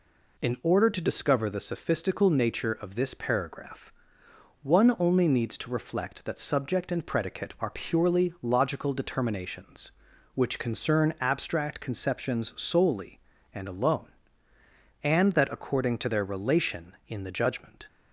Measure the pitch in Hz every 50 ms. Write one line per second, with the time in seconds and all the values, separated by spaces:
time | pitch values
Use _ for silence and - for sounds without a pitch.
0 | _ _ _ _ _ _ _ _ - 120 120 - - 165 180 196 214 226 214 -
1 | 160 - - - - - 135 113 110 104 98 101 - - 101 - - - 165 -
2 | - 196 190 - 202 190 160 135 120 117 113 - - 113 113 - - 95 98 110
3 | 135 131 - _ - - 120 104 87 80 - - - - - - - - _ _
4 | _ _ _ _ _ - - - - _ _ _ - 131 156 190 226 247 233 -
5 | 175 175 180 185 180 160 135 123 117 107 - - - 117 123 117 - - - 107
6 | 87 - - - - - - - - - 151 139 139 - 185 185 - - 180 175
7 | 156 - - 120 98 92 - - - - - - - 104 - - - - - 165
8 | 170 180 175 180 185 175 175 - - 120 120 123 139 131 139 - - 143 135 139
9 | - - - 139 123 117 107 95 90 - - - - _ - - - - _ _
10 | _ _ - - _ _ _ 131 127 120 - - - 120 110 - - - 156 156
11 | 156 156 - - 127 127 139 139 - - - 156 147 147 - - - - 120 -
12 | - 139 127 - - - 123 117 113 - - - - - - 170 190 175 123 98
13 | 90 - - _ _ _ _ _ _ _ - 101 95 92 90 92 117 151 156 -
14 | - - _ _ _ _ _ _ _ _ _ _ _ _ _ _ _ _ _ _
15 | - 147 156 170 190 202 180 156 139 - 131 - - - 147 135 120 123 120 110
16 | - 117 110 104 98 95 98 95 101 120 151 170 - - - 85 85 87 - -
17 | _ _ 113 101 98 95 87 - 120 127 120 - - - - _ - - _ _
18 | _ _